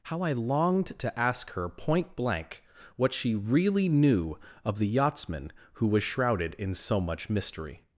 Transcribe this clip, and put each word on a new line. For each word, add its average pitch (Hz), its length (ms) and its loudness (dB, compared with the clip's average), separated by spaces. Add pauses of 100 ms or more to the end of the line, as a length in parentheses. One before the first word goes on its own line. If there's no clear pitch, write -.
How 165 160 -6
I 165 120 0
longed 151 640 0
to 117 200 -4
ask 123 320 0
her 87 180 -4
point - 460 -2
blank 107 480 -4 (320)
what 127 180 2
she 117 220 -2
really 180 540 2
knew 127 500 4 (240)
of 104 160 -2
the 107 80 2
yachtsman 104 640 -2 (220)
who 113 140 0
was 104 160 4
shrouded 104 520 0
in 95 180 -4
so 98 280 -2
much 85 280 -4
mystery. 90 520 -4 (160)